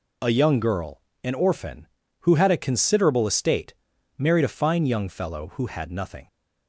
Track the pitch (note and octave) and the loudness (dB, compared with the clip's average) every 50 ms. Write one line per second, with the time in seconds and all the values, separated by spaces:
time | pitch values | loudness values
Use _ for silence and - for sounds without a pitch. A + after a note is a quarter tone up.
0 | _ _ _ _ B2 A#2+ A#2 A#2+ C#3+ D#3 D3 A#2+ G#2 A2+ G#2 F2 D#2+ D2+ C#2 _ | _ _ _ _ -2 0 2 4 4 4 4 2 2 0 -2 -2 -4 -8 -12 _
1 | _ _ _ _ - B2+ C3 B2+ E3+ G3 - - - D#2+ B1 D2 D#2 _ _ _ | _ _ _ _ -8 -6 -2 0 0 0 0 0 -6 -12 -12 -12 -18 _ _ _
2 | _ _ _ _ - E3+ E3+ D3 F#3+ F#3+ F3+ - - - B2+ A2+ - - G#3+ G#3 | _ _ _ _ 2 2 4 4 4 2 2 0 0 -4 -2 -2 0 0 2 4
3 | G3+ D#3+ B2+ B2 A2 G#2 - - - E3 C#3 F2 - - _ _ _ _ _ _ | 4 4 4 2 0 0 -2 -2 0 0 -2 -2 -4 -10 _ _ _ _ _ _
4 | _ _ _ - C3 D#3+ E3+ E3+ D3 B2 - - C#3+ D#3 E3+ E3+ D#3+ C3 A#2+ G#2+ | _ _ _ -4 0 2 2 2 2 0 -2 -2 -2 0 0 0 0 0 0 -2
5 | G2+ F#2 - - F2+ D#2+ D#2+ D2+ D#2 D#2+ - - B2+ A2 - E2+ D#2+ E2 E2+ F#2+ | -2 -6 -6 -8 -8 -6 -6 -8 -10 -10 -8 -8 -8 -6 -6 -8 -8 -6 -6 -8
6 | F#2+ - - C#2 C2+ _ _ _ _ _ _ _ _ | -8 -8 -10 -18 -18 _ _ _ _ _ _ _ _